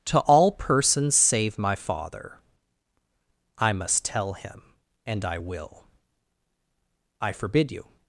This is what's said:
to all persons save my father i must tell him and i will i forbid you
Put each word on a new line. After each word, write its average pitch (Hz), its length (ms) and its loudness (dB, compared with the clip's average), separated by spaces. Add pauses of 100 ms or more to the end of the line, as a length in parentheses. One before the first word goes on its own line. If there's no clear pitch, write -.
to 151 140 2
all 160 320 6
persons 143 640 0
save 110 440 2
my 98 160 0
father - 640 -8 (1160)
i 110 160 2
must 92 320 -2
tell 98 280 -4
him - 420 -16 (300)
and 107 200 -4
i 85 140 -4
will 85 500 -10 (1300)
i 107 100 -2
forbid 127 400 -2
you 92 160 -14 (220)